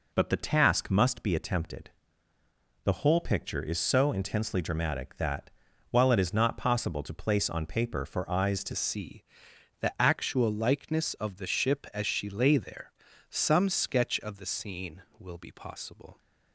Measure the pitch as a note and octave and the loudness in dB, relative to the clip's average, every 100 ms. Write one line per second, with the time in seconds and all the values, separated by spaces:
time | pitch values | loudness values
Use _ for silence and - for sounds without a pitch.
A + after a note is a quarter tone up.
0 | _ - F#2 A2+ - D3+ C3 E2+ - F#2+ | _ -2 0 -2 0 4 4 4 2 4
1 | B2 - G#2 E2 - F2 D#2+ - - _ | 4 2 0 -2 0 -2 -2 -10 -14 _
2 | _ _ _ _ _ _ _ _ - F#2+ | _ _ _ _ _ _ _ _ -2 2
3 | C#3+ E3 - F2+ - D2 - E2 - C3 | 4 2 2 0 0 -4 -2 -4 2 2
4 | C#3+ G2 F#2 G#2+ A2 F#2+ E2 D#2+ D#2+ C2+ | 2 0 -2 -2 0 -2 0 -2 -2 -4
5 | C2+ - D#2 C#2+ - _ _ _ _ A#2+ | -8 -4 -4 -4 -8 _ _ _ _ 4
6 | C3 A2 F2+ G#2+ A#2 - B2 A#2+ - D2+ | 6 4 4 2 0 0 0 0 0 -4
7 | D2 - - G#2 - E2 D#2+ A2+ A#2+ D2 | -6 -6 0 2 0 -2 -2 -2 -2 -4
8 | C#2 F#2 F#2 F#2 G2 G2 - - - G#2+ | -4 -4 -2 0 0 -2 -4 -6 -4 -6
9 | F2+ - _ - - - _ _ - - | -8 -14 _ -20 -20 -20 _ _ -4 4
10 | B2 D#3 - C3 A2+ G#2+ A2+ C#3+ - D#3+ | 4 4 -2 0 0 2 0 0 0 -4
11 | - - G#2+ F#2+ F#2+ - B2+ C#3+ - G#2 | -4 -6 -6 -6 -4 -2 0 0 -4 -6
12 | G#2+ - G2+ G2 C3+ D3 - - - _ | -4 -4 -6 2 4 4 0 -16 -18 _
13 | - - _ - - D#3+ G3 - - B2+ | -20 -20 _ -4 4 4 4 -2 0 0
14 | A#2+ - G#2+ G2 F#2+ - G#2 F2+ F2+ E2 | 0 -2 -6 -8 -8 -8 -8 -8 -8 -10
15 | - _ F#2 F2 - - - - - - | -18 _ -12 -12 -12 -12 -12 -12 -14 -14
16 | - - _ _ _ | -18 -20 _ _ _